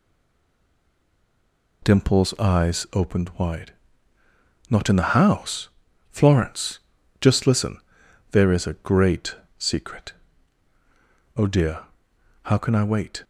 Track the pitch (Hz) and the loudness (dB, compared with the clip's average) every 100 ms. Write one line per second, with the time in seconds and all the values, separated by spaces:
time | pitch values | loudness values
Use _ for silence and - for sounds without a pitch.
0 | _ _ _ _ _ _ _ _ _ _ | _ _ _ _ _ _ _ _ _ _
1 | _ _ _ _ _ _ _ _ - 98 | _ _ _ _ _ _ _ _ 2 2
2 | - 98 95 - 104 90 85 85 - 101 | 4 2 0 -2 0 2 0 -4 -6 -4
3 | 87 90 87 - 87 82 - _ _ _ | -4 -4 -6 -6 -6 -6 -14 _ _ _
4 | _ _ _ _ _ _ _ 110 - 95 | _ _ _ _ _ _ _ -2 2 0
5 | - 120 196 - - - - _ _ _ | 2 2 2 0 -6 -14 -14 _ _ _
6 | _ - 147 139 - - - - _ _ | _ 2 4 4 0 -8 -12 -12 _ _
7 | _ _ 131 127 - 127 - - _ _ | _ _ 2 2 0 0 -4 -12 _ _
8 | _ _ _ 107 98 90 - 78 - 95 | _ _ _ 2 4 2 -2 -10 0 2
9 | 95 85 - - _ _ - 80 - - | 2 0 -6 -16 _ _ -6 -6 -8 -18
10 | - - _ _ _ _ _ _ _ _ | -20 -20 _ _ _ _ _ _ _ _
11 | _ _ _ - 101 98 80 80 - _ | _ _ _ -4 -2 0 -2 -6 -18 _
12 | _ _ _ _ - 104 - 107 104 107 | _ _ _ _ -4 -2 0 -2 0 -2
13 | 78 - | -6 -12